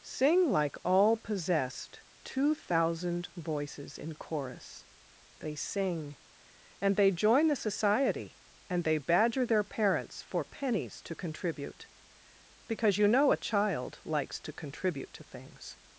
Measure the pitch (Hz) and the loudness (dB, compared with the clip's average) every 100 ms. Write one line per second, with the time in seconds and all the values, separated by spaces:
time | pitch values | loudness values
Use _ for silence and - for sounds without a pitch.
0 | - - 269 359 339 170 147 - 175 190 | -14 2 4 4 4 4 2 -2 2 4
1 | 208 226 - 202 160 165 131 - - - | 4 2 -2 -4 0 0 0 -6 -16 -18
2 | - - - 262 285 302 - 170 165 165 | -20 -20 -8 0 0 0 0 2 2 0
3 | 175 175 175 - 160 151 147 - 143 - | -2 -4 -4 -8 -4 -4 -4 -8 -12 -8
4 | 156 151 - 156 131 139 - - - - | -10 -8 -6 -4 -4 -10 -16 -20 -20 -20
5 | - - - - 160 151 - 202 190 170 | -20 -20 -20 -10 -8 -6 -6 -2 -2 -2
6 | 147 147 - - - - - - 196 196 | -6 -12 -20 -20 -20 -20 -20 -2 0 4
7 | 196 175 214 254 320 277 214 - 208 220 | 4 4 4 4 4 0 -2 0 2 2
8 | 262 143 101 - - - - 175 160 156 | 2 0 -6 -14 -20 -20 -4 -2 2 0
9 | - 175 233 262 247 220 208 - 208 156 | 2 2 4 2 2 2 0 0 2 2
10 | 123 - - 175 143 - 269 220 117 - | -2 -12 -4 -4 -4 -4 -2 0 -2 -10
11 | - 165 170 156 175 151 143 - - - | -10 -6 -6 -4 -4 -4 -8 -10 -20 -20
12 | - - - - - - - 226 220 190 | -20 -20 -20 -20 -20 -20 -8 2 2 4
13 | 208 247 294 - - 202 208 143 127 - | 4 6 4 2 0 0 2 0 -4 -8
14 | 151 156 135 - - - 143 - 185 139 | -2 -2 -2 -8 -10 -8 -10 -2 -2 -2
15 | - - - 123 135 135 - - - | -8 -12 -14 -14 -14 -16 -16 -18 -20